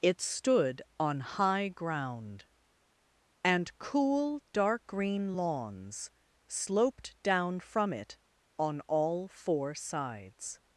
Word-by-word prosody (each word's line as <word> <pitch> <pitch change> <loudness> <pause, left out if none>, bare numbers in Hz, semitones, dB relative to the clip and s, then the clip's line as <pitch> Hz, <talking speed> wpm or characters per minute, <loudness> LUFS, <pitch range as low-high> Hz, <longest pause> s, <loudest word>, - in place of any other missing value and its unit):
It 180 +1 +5
stood 190 - +3 0.2
on 150 -2 +1
high 195 - +2
ground, 130 - -5 1.0
and 180 -1 +5
cool, 285 +1 +2
dark 210 +3 +2
green 200 -1 -1
lawns 110 - -4 0.3
sloped 230 +6 +1
down 180 -2 +3
from 205 +2 0
it 105 -10 -9 0.4
on 155 -2 0
all 160 +4 +1
four 150 -6 -1
sides. 120 - -6
175 Hz, 100 wpm, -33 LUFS, 140-200 Hz, 1.0 s, It